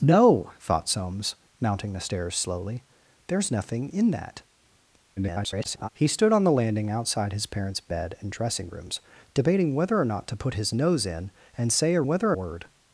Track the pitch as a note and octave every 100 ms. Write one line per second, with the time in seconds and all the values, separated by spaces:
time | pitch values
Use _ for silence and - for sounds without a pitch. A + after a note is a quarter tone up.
0 | C#3 F#3 B3 B2 E2+ - - D#2+ - G#2
1 | F2+ G2 G#2 - _ _ A2+ G2+ G#2 F#2+
2 | - F#2+ F2 - - F2+ G2 B2 _ _
3 | _ _ - F#3 G3 G#2+ - A#2+ C#3 F#3
4 | A3+ C#3 - - _ _ _ _ _ _
5 | _ - F#2+ F2 G2 F#2+ - - G#2+ -
6 | D3+ - A3 A3 F#3 C#3 A2+ G#2+ G#2 A2
7 | A#2 - G2+ G2+ - - G2 F#2+ _ E2+
8 | E2 - G#2 - A#2 - F2 F2 F2 -
9 | _ - - - C3+ G3 E3 C3+ F#3 A3
10 | B2+ G2+ - G#2+ C3+ G#2+ G#2+ A2+ D#3+ E3
11 | G2 E2 G2 _ - - A#2+ - D#3 F3
12 | C3+ F3+ A3+ C3 F2+ E2+ - _ _